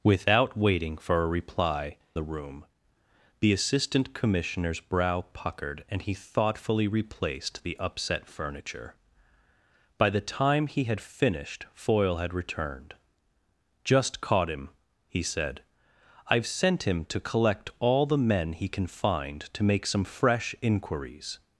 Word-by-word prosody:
Without 105 +5 +6
waiting 85 -7 +2
for 85 +2 +1
a 85 0 0
reply, 75 -4 -2 0.2
the 80 - -3
room. 75 -2 -9 0.7
The 105 -1 +6
Assistant 135 +5 +2
Commissioner's 90 -6 0
brow 90 +1 0
puckered 75 -5 -7
and 95 -2 -4
he 100 0 -3
thoughtfully 110 +2 0
replaced 110 +1 -3
the - - -6
upset - - -3
furniture. 70 -2 -9 1.0
By 105 -2 +6
the 105 +1 +1
time 140 +8 +2
he 140 -1 -1
had 115 -4 -2
finished 70 -6 -2
Foyle 100 -5 +2
had 85 +1 -4
returned. 80 -7 -6 0.9
"Just 130 0 +4
caught 85 -3 +2
him," 70 -3 -8 0.4
he - - -3
said. - - -3 0.6
"I've 115 -1 +3
sent 185 -2 +2
him 85 -5 0
to - - -4
collect 110 -3 +1
all 130 +4 +4
the 150 0 +2
men 100 - +2
he 95 +4 -4
can 95 -1 -3
find 75 -8 -2
to 105 - -8
make 100 -1 +3
some 100 -2 +2
fresh 120 +4 +1
inquiries." 95 - -2
100 Hz, 135 wpm, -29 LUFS, 80-110 Hz, 1.0 s, Without